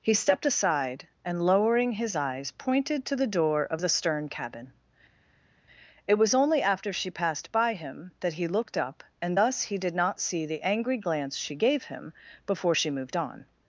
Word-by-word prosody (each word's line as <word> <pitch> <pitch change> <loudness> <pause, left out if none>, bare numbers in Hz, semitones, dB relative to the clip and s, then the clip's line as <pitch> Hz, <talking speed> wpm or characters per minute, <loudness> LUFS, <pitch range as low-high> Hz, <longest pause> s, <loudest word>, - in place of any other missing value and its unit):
He 220 - +4
stepped 195 +6 +3
aside 140 - +1 0.2
and 175 -1 -2
lowering 225 +6 +4
his 225 -2 -3
eyes 135 -2 -2
pointed 270 +2 -1
to 280 - -1
the 270 0 +1
door 155 -7 +2
of 160 0 -5
the 180 - 0
stern 150 -2 +1
cabin. 120 -2 -9 1.3
It 205 - +5
was 220 +2 +4
only 285 +3 +4
after 200 0 +1
she 185 0 -3
passed 165 -1 -3
by 230 0 +3
him 165 +1 -11
that 180 -2 -2
he 170 +1 -3
looked 220 +5 -2
up 130 +4 -3 0.2
and 175 +2 -2
thus 235 +6 +3
he 200 -2 -4
did 180 -2 -3
not 175 0 +1
see 165 -3 -1
the 155 0 -5
angry 230 +7 +1
glance 155 - -3
she 145 - -4
gave 255 - +2
him - - -12 0.3
before 180 -3 +1
she 155 0 +3
moved 135 -3 -5
on. - - -5
180 Hz, 190 wpm, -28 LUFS, 155-225 Hz, 1.3 s, It